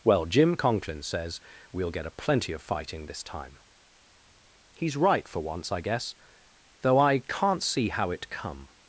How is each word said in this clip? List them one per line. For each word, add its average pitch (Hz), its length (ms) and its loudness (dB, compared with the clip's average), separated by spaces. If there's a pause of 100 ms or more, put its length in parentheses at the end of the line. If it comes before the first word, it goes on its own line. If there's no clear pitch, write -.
"Well, 98 220 6
Jim 147 300 4
Conklin 92 480 0
says 85 360 -6 (320)
we'll 90 200 -2
get 80 140 -6
a 78 60 -8
plenty 123 420 0
of 78 80 -8
fighting 78 440 -6
this 73 180 -12
time." 67 360 -12 (1120)
"He's 151 240 -4
right 165 300 2
for - 120 -6
once, 80 320 -6
I 90 100 -2
guess, 110 340 -4 (640)
though 131 160 6
I 139 220 6
can't 190 440 0
see 110 280 0
how 98 200 -2
it - 200 -6
come. 69 400 -10 (180)